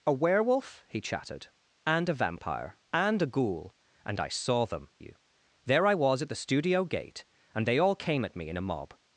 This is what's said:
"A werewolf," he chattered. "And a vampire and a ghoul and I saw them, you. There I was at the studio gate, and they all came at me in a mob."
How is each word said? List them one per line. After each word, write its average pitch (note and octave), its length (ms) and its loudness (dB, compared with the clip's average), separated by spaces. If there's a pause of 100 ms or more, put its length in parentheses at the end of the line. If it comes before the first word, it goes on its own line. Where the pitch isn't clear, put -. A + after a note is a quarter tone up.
"A D3+ 60 4
werewolf," G#3 720 2
he - 120 -6
chattered. - 500 -8 (360)
"And E3+ 240 2
a E3+ 40 0
vampire E2+ 680 -4 (120)
and G3 300 2
a D#3+ 60 2
ghoul G2 440 -2 (320)
and G#2 160 -4
I C#2+ 100 -2
saw A#2+ 360 0
them, D2 320 -8
you. D#2 180 -18 (500)
There C#3+ 200 4
I G3+ 80 4
was C3+ 300 2
at D3+ 60 -6
the A2 60 -6
studio F3+ 500 0
gate, - 380 -6 (300)
and A2 140 0
they A#2+ 100 2
all F#3+ 180 4
came C#3+ 300 -2
at F2+ 100 -10
me D#2+ 140 -8
in F2 80 -4
a F2+ 60 -4
mob." D#2+ 320 -6 (220)